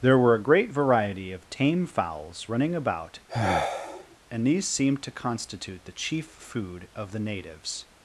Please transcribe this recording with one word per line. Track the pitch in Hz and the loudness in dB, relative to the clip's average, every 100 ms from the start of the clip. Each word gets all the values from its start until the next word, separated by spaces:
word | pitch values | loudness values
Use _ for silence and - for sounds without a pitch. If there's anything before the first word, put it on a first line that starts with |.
There | 127 131 | 8 8
were | 123 | 8
a | 113 | 6
great | 101 170 233 | 6 4 4
variety | 143 139 120 104 95 92 | 0 4 4 4 -4 -8
of | 92 - | -10 -12
tame | - 139 175 | 0 2 2
fowls | 175 - 85 78 78 85 - | 0 -2 -2 -6 -12 -14 -4
running | 117 151 | -2 0
about, | 175 120 85 82 - _ 120 98 92 - - - - - - _ | 0 -2 -4 -8 -18 _ -2 0 0 -2 -6 -10 -16 -20 -20 _
and | 117 | -2
these | 123 180 - | 0 0 -2
seemed | - 139 139 | 0 0 0
to | - | -6
constitute | - 123 117 - 104 - 92 | -6 -4 -4 -8 -12 -12 -14
the | - | -14
chief | - - 160 156 - | -10 -6 -6 -8 -18
food | - 123 92 87 87 - | -10 -8 -8 -10 -14 -12
of | 101 | -8
the | 110 | -6
natives. | 107 101 82 78 - - - _ | -4 -6 -10 -12 -12 -12 -14 _